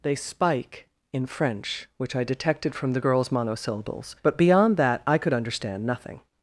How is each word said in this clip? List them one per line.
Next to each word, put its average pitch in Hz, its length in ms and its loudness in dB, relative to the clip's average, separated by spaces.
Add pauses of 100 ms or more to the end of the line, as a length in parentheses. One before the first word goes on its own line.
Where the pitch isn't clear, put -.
They 143 120 0
spike - 720 -4 (260)
in 127 120 -2
French, - 640 -4 (100)
which 131 180 -6
I 123 80 0
detected 135 500 -2
from 131 200 -2
the 127 80 -2
girl's 127 320 2
monosyllables, 113 920 -4
but 151 140 2
beyond 185 400 6
that 127 280 2
I 151 120 4
could 156 160 0
understand 113 520 -4
nothing. - 360 -6 (220)